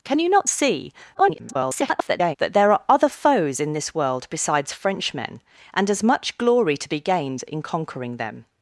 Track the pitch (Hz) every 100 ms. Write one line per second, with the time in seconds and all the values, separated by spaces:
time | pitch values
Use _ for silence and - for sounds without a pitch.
0 | - 311 339 392 - - 277 156 147 -
1 | - - 196 - 117 135 131 - 277 -
2 | - - 175 143 - 202 202 208 - 262
3 | - - 294 262 151 131 151 151 - 160
4 | 139 127 - 160 - 151 139 - 196 196
5 | - - - - _ _ - - 196 202
6 | 220 277 - - 240 240 190 143 - 151
7 | 190 185 139 131 - 156 - 165 156 131
8 | 123 120 113 120 113 _